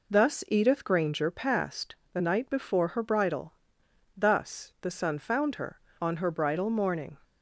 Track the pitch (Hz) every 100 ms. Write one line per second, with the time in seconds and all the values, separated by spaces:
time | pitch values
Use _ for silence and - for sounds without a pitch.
0 | _ 202 262 - - 208 214 277 - 180
1 | 156 151 160 - 269 220 147 - - -
2 | _ 180 170 202 262 269 - 185 170 240
3 | 226 214 190 143 156 _ _ _ _ _
4 | _ - 208 196 - - - _ 180 -
5 | 170 147 - 240 294 - 143 - _ _
6 | 170 165 180 165 147 160 208 226 190 170
7 | 131 143 _ _